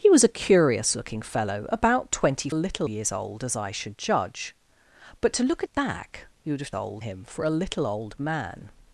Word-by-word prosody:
He 420 - +9
was 315 -10 +10
a 230 - +4
curious 150 - +5
looking 115 -2 -7
fellow, 105 -2 -3
about 230 +3 +2
twenty 140 0 +1
little 165 - -1
years 110 0 -1
old, 105 +2 -7
as 125 -1 -1
I 105 -3 -5
should 105 +1 -7
judge; - - -1 0.7
but 470 - +4
to 250 - +2
look 335 +8 0
at 390 - -2
back, 285 -7 -4 0.2
you 150 - -3
would 140 - -4
have 145 - -8
old 105 +1 -7
him 95 -5 -10
for 160 - -7
a 155 - +2
little 165 +4 -1
old 105 +2 -6
man. 155 0 -5
145 Hz, 200 wpm, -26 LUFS, -, 0.7 s, was